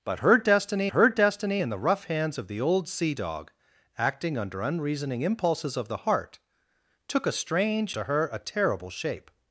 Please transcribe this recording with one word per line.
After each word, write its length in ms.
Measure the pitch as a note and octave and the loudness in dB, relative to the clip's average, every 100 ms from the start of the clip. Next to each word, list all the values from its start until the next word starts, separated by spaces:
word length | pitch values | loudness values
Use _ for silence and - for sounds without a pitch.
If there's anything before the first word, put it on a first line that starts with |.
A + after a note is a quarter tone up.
But 160 | - F#2 | -4 0
her 180 | D3 A#3 | 6 6
destiny 520 | A3+ G3+ - G3 G3 | 6 2 2 -2 0
her 180 | D#3 A#3 | 4 4
destiny 520 | - G#3 G3+ G3+ G3+ | 6 2 2 -2 0
in 100 | C3+ | -2
the 100 | G2 | 0
rough 260 | C3 G3 | 0 0
hands 340 | - D#3+ D#3 C#3+ | -2 -2 -2 -4
of 80 | F#2+ | -6
the 140 | G#2 | -2
old 260 | C#3 F#3 D#3+ | 2 0 -2
sea 260 | - E3 | -4 -2
dog, 400 | B2+ F2 D#2 D2+ _ _ _ _ - | -2 -4 -4 -10 _ _ _ _ -2
acting 400 | A#2+ - E3+ C3+ | -2 -2 -4 -2
under 240 | G2 F#2+ | -4 -4
unreasoning 640 | A#2 E3+ D3 D3 C#3 A#2+ | -4 -2 -2 -2 -4 -2
impulses 540 | D#3+ A3+ F3 D#3+ C#3+ B2+ | -2 0 0 0 -2 -4
of 120 | A2 | -4
the 160 | G#2+ | -4
heart, 340 | - D#3+ E2+ - _ _ _ _ _ _ - | 0 0 -2 -20 _ _ _ _ _ _ -4
took 180 | C#4 | -2
a 60 | F3 | 0
strange 640 | - - E3+ G#3+ G#3+ G#3+ | -4 -2 0 0 0 -2
to 120 | A2 | -4
her 240 | G#2 D3 D#3 | 0 0 0
a 60 | A2 | -4
terrible 500 | - G#3 F#3+ F#2+ F2+ | -6 0 0 0 -6
shape. 400 | - D#3 B2 - _ _ | -6 -6 -6 -10 _ _